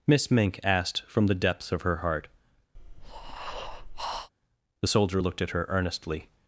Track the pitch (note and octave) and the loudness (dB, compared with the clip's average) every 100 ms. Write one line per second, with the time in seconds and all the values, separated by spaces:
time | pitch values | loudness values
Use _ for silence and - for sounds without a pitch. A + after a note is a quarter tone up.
0 | - C3+ - B2 G2+ - G2 F#2 F2 - | 6 4 6 4 4 2 2 2 2 -6
1 | - - G#2 F#2 F#2+ F2 - F2 F2+ E2 | -2 2 4 4 2 0 -4 -2 0 0
2 | F2 D2+ - _ _ _ _ - - - | 0 -2 -6 _ _ _ _ -20 -16 -16
3 | - - - - - - - - - - | -14 -14 -14 -12 -10 -10 -12 -12 -12 -8
4 | - - - _ _ _ _ _ G2+ A2 | -6 -6 -10 _ _ _ _ _ 2 2
5 | G2+ F#2+ F2+ - F2+ F2 - F#2+ F2+ - | 2 2 -2 -2 -4 -4 -2 0 0 -4
6 | E2+ D#2 - _ | -6 -8 -8 _